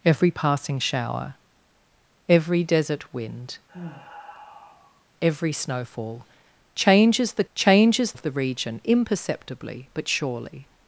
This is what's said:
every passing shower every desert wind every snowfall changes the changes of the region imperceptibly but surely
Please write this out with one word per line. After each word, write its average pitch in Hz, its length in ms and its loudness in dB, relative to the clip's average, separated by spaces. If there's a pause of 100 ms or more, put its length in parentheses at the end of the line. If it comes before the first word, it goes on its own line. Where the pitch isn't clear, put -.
every 170 280 4
passing 143 480 -4
shower 123 560 -6 (920)
every 175 360 2
desert 160 500 -2
wind 117 460 -12 (1600)
every 165 300 0
snowfall 120 760 -8 (480)
changes 220 580 4
the 196 220 -2
changes 214 580 4
of - 100 -20
the 139 120 -4
region 131 500 -4
imperceptibly 135 1080 -4
but 156 120 -6
surely 131 600 -6 (200)